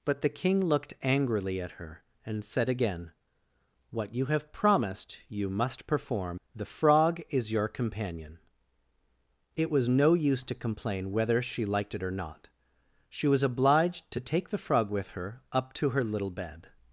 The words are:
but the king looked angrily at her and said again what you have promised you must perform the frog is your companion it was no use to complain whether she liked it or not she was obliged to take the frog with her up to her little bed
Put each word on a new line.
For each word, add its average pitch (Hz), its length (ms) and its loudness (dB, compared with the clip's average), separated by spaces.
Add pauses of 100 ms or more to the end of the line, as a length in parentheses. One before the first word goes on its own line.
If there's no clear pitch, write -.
but 139 180 -2
the 147 80 2
king 190 360 2
looked 147 280 0 (100)
angrily 113 580 2
at 87 120 -6
her 82 280 -12 (240)
and 107 180 -6
said 120 260 -2
again 98 420 -2 (800)
what 113 240 -4
you 127 100 0
have 147 260 -2
promised 143 680 0 (120)
you 101 180 -2
must 107 380 -2
perform 95 540 -2 (160)
the 107 100 -6
frog 160 640 4
is 117 220 -2
your 107 160 2
companion 90 720 -6 (1160)
it 160 140 0
was 135 180 2
no 143 280 6
use 139 300 2
to 120 100 -6
complain 101 560 -4
whether 113 280 2
she 120 260 -4
liked 101 280 0
it 95 80 -6
or 92 80 -2
not 90 400 -8 (600)
she - 180 -4
was 139 160 4
obliged 139 680 2
to 139 100 -4
take 165 300 -2
the 202 120 -4
frog 117 260 2
with 101 200 -2 (100)
her 104 220 -8 (100)
up 127 220 -2
to 147 160 0
her 123 160 0
little 101 260 -2
bed 82 380 -10 (240)